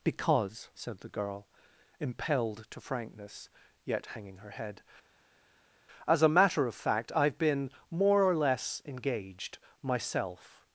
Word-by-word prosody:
"Because," - - +1
said - - -9
the - - -14
girl, 100 0 -5 0.5
impelled 120 -5 -2
to - - -11
frankness, 110 -5 -8 0.3
yet - - -4
hanging 100 -4 -12
her 100 +1 -15
head, 105 -3 -9 1.2
"as 160 0 +5
a 160 - +10
matter 160 -5 +6
of 115 - -8
fact, 110 +2 -1
I've 145 +2 +3
been 140 -4 +1 0.2
more 200 +3 +5
or 185 -2 +5
less 140 -4 +1
engaged 120 -9 -5 0.2
myself." 90 -10 -3
125 Hz, 130 wpm, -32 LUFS, 105-150 Hz, 1.2 s, a